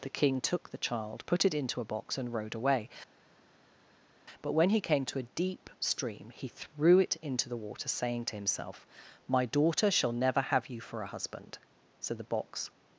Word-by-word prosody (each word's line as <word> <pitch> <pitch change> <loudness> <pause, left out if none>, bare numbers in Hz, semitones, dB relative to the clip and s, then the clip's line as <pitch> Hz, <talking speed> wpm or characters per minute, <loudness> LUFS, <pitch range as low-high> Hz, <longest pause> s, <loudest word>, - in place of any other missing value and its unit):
The 135 - -7
king 135 -1 +2
took 180 - -1
the - - -8
child, 110 -2 -3
put 175 +3 +3
it 195 - +5
into 135 -4 -1
a 120 - -3
box, 110 +4 -4
and 120 -2 -4
rode 110 -1 -4
away; 125 -1 +1 1.5
but - - -2
when 165 +4 +5
he 215 +1 +4
came 145 -7 +2
to 135 - -2
a 125 -3 -6
deep 185 +6 -4
stream - - -2
he - - -7
threw 165 +5 +5
it 185 -2 +3
into 130 -4 -1
the 120 - -4
water, 105 -2 -7
saying 120 -1 -1
to 105 - -2
himself, 100 -1 -2 0.4
"My 130 -1 +3
daughter 160 - +4
shall 120 -10 +4
never 130 +3 +2
have 130 -3 +1
you 120 -3 -8
for 115 -1 -8
a 100 - -5
husband." - - -8 0.4
So - - -3
the - - -9
box - - -3
130 Hz, 195 wpm, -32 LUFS, 120-155 Hz, 1.5 s, it